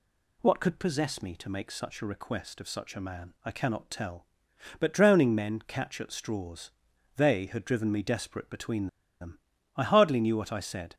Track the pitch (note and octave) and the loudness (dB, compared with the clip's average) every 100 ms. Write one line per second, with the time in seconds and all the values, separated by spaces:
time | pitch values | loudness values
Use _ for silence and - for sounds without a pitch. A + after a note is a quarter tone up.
0 | _ _ _ _ A#3+ - F#3 - F#3 C#3 | _ _ _ _ 2 4 0 0 -2 0
1 | D3 - F#2+ E2+ G2+ G2 - - A#2 - | -2 -4 -8 -8 -6 -8 -8 -8 -8 -6
2 | G#2+ G2+ - A#2 - - G2+ - - G#2+ | -8 -8 -6 -8 -8 -14 -10 -10 -8 -10
3 | F#2 F2+ F2+ _ A2+ - C3+ A2 - - | -8 -10 -14 _ -10 -2 -2 -2 -8 -8
4 | G2+ F2 _ _ _ _ - - D#3 - | -8 -8 _ _ _ _ -20 -2 -2 6
5 | G#3 F#3+ B2+ A2 G#2 A2 - C3 B2+ - | 8 8 6 4 0 -6 -6 -6 -6 -8
6 | - - - G#2 F2 E2+ - _ _ _ | -10 -8 -6 -6 -6 -12 -16 _ _ _
7 | _ - D3 G2+ F#2 A2+ - B2 A2 G#2 | _ 2 2 2 -2 -6 -2 0 2 0
8 | G2 A#2 - G#2+ - - - A2+ F#2+ _ | 0 -2 -4 -10 -10 -10 -4 -2 -2 _
9 | _ _ E2+ - _ _ _ - A#2 G#3+ | _ _ -14 -14 _ _ _ -4 4 6
10 | F#3+ B2+ A2 A2 G2+ G#2+ - G2+ E2+ | 6 4 4 2 -2 -6 -6 -8 -8